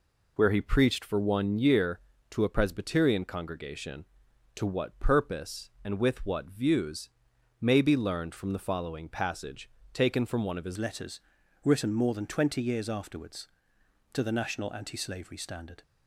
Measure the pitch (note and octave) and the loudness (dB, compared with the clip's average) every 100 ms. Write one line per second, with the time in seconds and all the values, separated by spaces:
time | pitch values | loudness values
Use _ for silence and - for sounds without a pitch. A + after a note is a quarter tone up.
0 | _ _ _ - G#2+ G#2 - - C3 - | _ _ _ 4 4 4 4 6 6 4
1 | - G#2 G2+ G2+ G2+ G#2 C#3 B2 F2+ F2 | -2 0 2 2 2 2 4 4 2 -4
2 | - _ _ - G#2 - G#2 F#2+ - D#3+ | -12 _ _ 0 2 2 0 -2 -2 2
3 | D#3 G2+ F#2 F2+ E2 D#2+ D2 D2 - C#2 | 4 2 -2 -6 -8 -10 -10 -10 -10 -12
4 | - _ _ _ _ - G#2 F#2 D#2+ - | -14 _ _ _ _ -4 -2 -2 -4 0
5 | - C#3+ - E2 - - - _ G#2 G2+ | 4 4 2 -8 -8 -14 -16 _ -6 2
6 | B2 - G2+ E2+ C#2+ G2 C3+ D3+ D#2 D#2 | 2 0 -4 -4 -6 -2 2 2 0 -8
7 | - _ _ _ _ _ A#2 C3+ C#3 C#3+ | -14 _ _ _ _ _ 4 4 6 2
8 | G2+ F2 E2+ - G2 F#2+ - F#2 E2+ D#2+ | 2 -2 -4 -6 -4 -2 -2 -2 -4 -8
9 | E2 - F#2 E2 C#2+ C#2 - _ - - | -10 -4 -4 -4 -10 -12 -18 _ -14 2
10 | B2+ B2+ A#2 A#2+ G2+ F2 F2 F#2 A2 - | 2 2 0 0 0 -4 -6 -4 -6 -6
11 | - - _ _ _ _ C#3 C#3 A2 A2 | -12 -14 _ _ _ _ 2 2 2 2
12 | B2 G#2+ G#2 - D3+ C#3 A#2+ A#2 G#2 G#2+ | 2 0 -4 0 2 2 -2 -2 -2 -6
13 | - E2 E2 - - _ _ _ _ _ | -6 -12 -12 -16 -18 _ _ _ _ _
14 | _ - A2+ A#2 A2+ - G2+ G#2+ G2+ - | _ -4 0 -2 -2 -4 -6 -6 -10 -8
15 | - F#2 F2 - - F2 E2 E2 _ _ | -8 -10 -12 -12 -10 -10 -12 -18 _ _